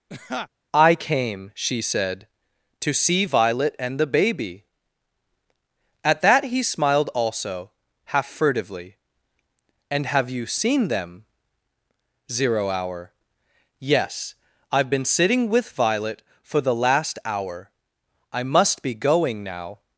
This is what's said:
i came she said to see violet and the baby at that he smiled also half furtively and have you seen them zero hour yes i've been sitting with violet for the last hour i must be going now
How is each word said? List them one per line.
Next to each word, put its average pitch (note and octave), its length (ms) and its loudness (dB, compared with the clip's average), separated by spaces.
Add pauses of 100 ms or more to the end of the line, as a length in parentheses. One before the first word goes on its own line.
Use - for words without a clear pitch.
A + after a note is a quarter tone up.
(720)
i D#3+ 220 6
came A2+ 580 -6
she - 280 -4
said F#2+ 480 -4 (500)
to D3 140 -2
see F3+ 320 0
violet B2+ 580 2
and B2+ 180 -6
the D#3 80 2
baby C3+ 600 -2 (1400)
at D#3 160 2
that B3 240 6
he B3+ 180 -2
smiled C#3+ 520 0
also G#2 580 -4 (340)
half C#3 220 -2
furtively G2+ 720 -2 (920)
and C#3+ 160 -2
have C3+ 200 2
you B2 200 -6
seen B3 400 0
them F#2 380 -6 (1040)
zero A2+ 380 0
hour F#2 440 -6 (640)
yes C3 560 -2 (380)
i've C3+ 180 2
been C3+ 160 0
sitting A3 460 2
with A#3 200 2
violet A2 520 -2 (200)
for D3 200 -2
the B2 120 2
last B2+ 520 0
hour G2 440 -6 (640)
i B2 100 -4
must D#3 400 2
be B2+ 120 -2
going C3+ 500 0
now F2+ 360 -10 (180)